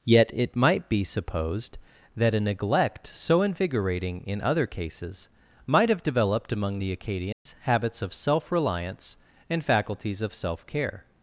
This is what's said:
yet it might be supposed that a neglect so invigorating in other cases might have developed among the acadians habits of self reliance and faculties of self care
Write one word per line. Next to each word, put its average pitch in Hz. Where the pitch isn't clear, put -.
yet 113
it 123
might 135
be 104
supposed 87
that 110
a 107
neglect 104
so -
invigorating 98
in 101
other 147
cases -
might 185
have 196
developed 117
among 101
the 95
acadians 92
habits 117
of 95
self -
reliance 95
and 165
faculties 107
of 110
self 85
care 127